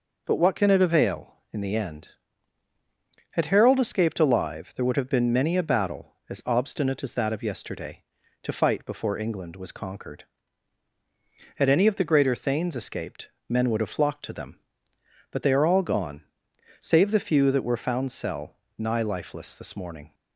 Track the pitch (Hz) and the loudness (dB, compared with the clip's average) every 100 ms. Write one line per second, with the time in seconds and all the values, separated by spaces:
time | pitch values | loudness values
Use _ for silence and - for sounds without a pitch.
0 | _ _ - 123 175 - 202 190 180 160 | _ _ -4 2 2 4 4 4 4 4
1 | 110 80 - _ _ 107 101 107 92 76 | 2 0 -10 _ _ -6 -2 -2 -2 -8
2 | - _ _ _ _ _ _ _ _ _ | -16 _ _ _ _ _ _ _ _ _
3 | _ _ _ - 156 196 240 262 254 - | _ _ _ -4 2 6 6 6 2 2
4 | 170 - 151 113 78 78 - - 127 127 | 0 2 2 4 0 -6 -10 -2 0 0
5 | 127 127 120 123 147 180 160 123 92 73 | 0 0 2 2 2 -2 0 0 0 -6
6 | - _ _ 98 - 120 135 - 135 135 | -14 _ _ -8 0 -2 -2 -2 -2 -2
7 | 123 - 110 110 113 95 - 95 73 - | -4 -2 -2 -2 -4 -4 -8 -8 -8 -12
8 | _ _ _ _ - - 147 110 - 104 | _ _ _ _ -8 0 0 0 -4 -4
9 | 110 95 110 101 87 92 92 - 98 98 | -4 -2 -4 -6 -8 -10 -12 -8 -10 -10
10 | 82 73 - _ _ _ _ _ _ _ | -12 -16 -18 _ _ _ _ _ _ _
11 | _ _ _ _ - - 135 143 208 196 | _ _ _ _ -20 0 2 4 2 2
12 | 156 151 135 120 - 143 175 139 - 90 | 2 4 2 0 -2 -2 -2 -2 -4 -4
13 | 82 - - _ _ 120 123 107 107 - | -8 -12 -20 _ _ 2 2 0 -2 0
14 | 147 - - 90 67 - _ _ _ _ | -2 -2 -10 -10 -10 -14 _ _ _ _
15 | _ _ _ 131 139 135 160 190 170 98 | _ _ _ -2 2 2 4 2 2 -2
16 | 80 73 _ _ _ _ _ _ - 160 | -2 -8 _ _ _ _ _ _ 2 4
17 | 202 208 - 147 139 131 - 120 - 123 | 4 2 2 4 4 2 0 -2 -2 -2
18 | 135 - 104 73 76 _ _ - 110 117 | -2 -2 -4 -6 -8 _ _ -6 -2 -2
19 | 110 92 - 85 - - - - 87 80 | -2 -4 -6 -12 -10 -8 -8 -6 -8 -10
20 | 76 _ _ | -14 _ _